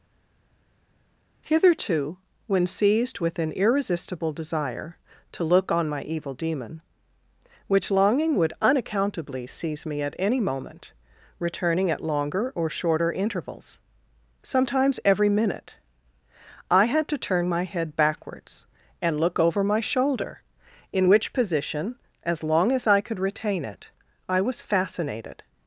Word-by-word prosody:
Hitherto, 230 - +3 0.3
when 190 -5 +2
seized 215 +6 +1
with 165 0 -2
an 160 -1 -1
irresistible 185 - 0
desire 155 0 -5 0.4
to 170 - -3
look 180 +3 +3
on 170 -2 +1
my 145 -1 -4
evil 155 -3 -5
demon 160 +1 -5 0.9
(which 195 -1 +2
longing 220 +12 +3
would 160 -4 +1
unaccountably 195 - 0
seize 150 +3 -3
me 150 -2 -4
at 145 0 -4
any 215 +7 +1
moment, 135 - -5 0.4
returning 170 +1 0
at 160 - -3
longer 155 - -1
or 165 -2 -1
shorter 165 +1 0
intervals, 195 -2 -5 0.6
sometimes 265 +1 +2
every 205 +1 +5
minute), 205 -1 -1 1.0
I 190 +4 +7
had 310 +5 +1
to 295 - -1
turn 180 -6 0
my 175 0 0
head 165 -5 -4
backwards, 155 -1 -2 0.4
and 165 -3 0
look 170 +2 +1
over 170 +4 +3
my 210 +2 +2
shoulder; 255 +3 -1 0.5
in 185 -1 +4
which 210 +3 +5
position, 185 - -1 0.3
as 170 -2 -2
long 160 +8 +3
as 255 -3 0
I 200 -1 +6
could 225 -2 -7
retain 195 -3 -2
it, 105 - -12 0.4
I 185 0 +2
was 245 +5 -1
fascinated. 170 - -3
180 Hz, 130 wpm, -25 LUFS, 160-210 Hz, 1.0 s, I